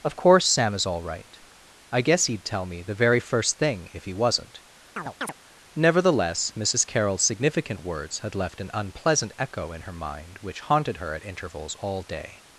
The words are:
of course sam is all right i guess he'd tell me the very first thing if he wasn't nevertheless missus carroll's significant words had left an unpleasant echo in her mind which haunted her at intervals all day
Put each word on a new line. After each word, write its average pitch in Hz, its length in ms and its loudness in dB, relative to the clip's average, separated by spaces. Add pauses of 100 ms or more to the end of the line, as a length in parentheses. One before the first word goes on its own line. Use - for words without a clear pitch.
of 151 120 -2
course 180 320 8
sam 113 260 2
is 98 140 -2
all 85 160 -4
right 82 360 -10 (520)
i 123 100 2
guess 156 240 4
he'd 110 220 -4
tell 95 200 -4
me 87 180 -10
the 107 100 -6
very 120 260 6
first - 380 0
thing 110 340 -2
if - 140 -14
he 92 80 -8
wasn't 104 480 0 (1120)
nevertheless 160 800 4
missus 110 300 0
carroll's 101 400 2
significant 117 560 0
words 80 380 -6
had 101 180 -6
left 92 240 -2
an 95 120 -8
unpleasant 107 640 0
echo 85 360 -6
in 82 80 -10
her 90 120 -12
mind 80 480 -10
which 95 200 -10
haunted 151 380 0
her 80 140 -6
at 80 120 -8
intervals 82 560 -10
all 98 220 -4
day 82 420 -12 (140)